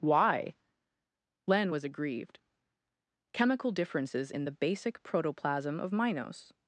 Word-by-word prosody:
"Why?" 155 0 +5 0.9
Len 195 -2 +4
was 150 -2 -1
aggrieved. 140 -3 -5 0.9
"Chemical 250 0 +3
differences 135 -7 -2
in 145 +1 -4
the 145 - -2
basic 190 - -2
protoplasm 145 -3 -1
of 185 +2 -4
Minos. 230 +3 -1
155 Hz, 110 wpm, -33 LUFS, 145-195 Hz, 0.9 s, Why